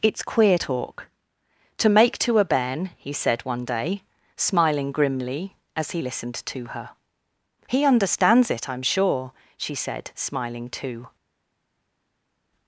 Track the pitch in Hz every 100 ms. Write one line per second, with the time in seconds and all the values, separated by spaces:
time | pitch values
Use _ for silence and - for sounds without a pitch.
0 | 220 - - - 214 175 - 127 120 -
1 | - _ _ _ _ _ _ - 220 208
2 | 233 - - 226 185 135 127 139 180 -
3 | 139 143 135 120 131 123 123 117 139 196
4 | _ _ _ - - 185 160 147 139 139
5 | 143 131 127 139 190 _ _ - 151 170
6 | 127 - 123 117 - 131 120 120 113 -
7 | _ _ _ _ _ _ _ 269 285 247
8 | 196 - 185 240 240 117 - 127 127 -
9 | 196 135 131 _ _ _ - 143 - 117
10 | - - - 139 120 120 120 - 135 117
11 | 120 _ _ _ _ _ _ _ _ _
12 | _ _ _ _ _ _